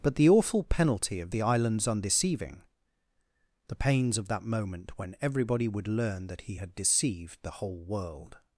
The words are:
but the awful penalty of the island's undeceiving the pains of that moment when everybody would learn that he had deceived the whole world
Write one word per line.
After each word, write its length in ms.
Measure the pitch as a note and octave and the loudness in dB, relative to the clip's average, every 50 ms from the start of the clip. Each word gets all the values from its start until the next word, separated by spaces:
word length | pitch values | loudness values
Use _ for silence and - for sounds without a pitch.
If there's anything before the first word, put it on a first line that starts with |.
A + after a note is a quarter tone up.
but 140 | - C#3+ C3 | 2 0 4
the 140 | - D3+ D#3+ | 6 8 8
awful 340 | G3 A3+ G3+ - - G#3+ F3 | 8 8 6 4 0 -2 2
penalty 560 | - - - E3+ D3+ A#2 G2+ - - G2+ F2+ | 2 4 4 4 2 2 0 -2 -4 -4 -6
of 120 | E2 F2 | -6 -4
the 100 | G#2+ A2 | -2 0
island's 460 | G#2+ A2+ B2 A#2+ A#2 A#2 A2 A2 - | 2 2 4 4 2 2 2 0 0
undeceiving 760 | B2 A2 G#2 G2 G2 - - - F#3 E3 - D#2+ C#2 C#2 - - _ _ _ _ _ _ _ _ _ _ _ _ _ _ _ _ _ _ _ _ | 0 -2 -2 0 0 0 2 2 0 0 -2 -4 -10 -10 -16 -20 _ _ _ _ _ _ _ _ _ _ _ _ _ _ _ _ _ _ _ _
the 80 | - - | -12 -4
pains 420 | - - C#3+ C#3 C3 B2+ A#2+ G#2+ | 0 2 2 4 4 2 2 0
of 100 | A#2 G2 | -2 -2
that 160 | - A2 G2+ - | -4 -4 -4 -2
moment 540 | A2+ A2+ A2 G#2 F#2+ F#2 F2 F2+ - - | -4 -4 -2 -4 -4 -8 -10 -12 -12 -10
when 180 | - G2 F2+ F#2+ _ | -10 -10 -10 -8 _
everybody 480 | - C#3+ C3+ C3+ B2 A2+ B2 A#2+ A#2+ A2+ | -4 -2 0 0 0 0 0 0 0 -2
would 180 | G2+ G#2 F2+ | -2 -4 -4
learn 400 | G#2 G#2+ A2+ A#2 A2 G2 F#2 F#2 | -2 -2 0 0 -2 -4 -6 -8
that 140 | F#2 F2+ - | -10 -10 -12
he 160 | - - G2+ | -10 -12 -10
had 180 | - G2 F2 - | -10 -10 -10 -8
deceived 720 | - F#2+ - - - - C3+ G2 E2+ E2 E2+ - _ - | -2 0 2 2 2 0 -2 -4 -4 -10 -14 -16 _ -12
the 80 | E2+ | -12
whole 260 | - - G#2+ G2 F#2 | -8 -8 -8 -8 -8
world 600 | E2+ E2+ F2+ G#2 G2+ F#2 E2+ D#2 C#2+ E2 - - - _ _ _ | -10 -8 -6 -6 -6 -6 -8 -10 -12 -16 -18 -20 -20 _ _ _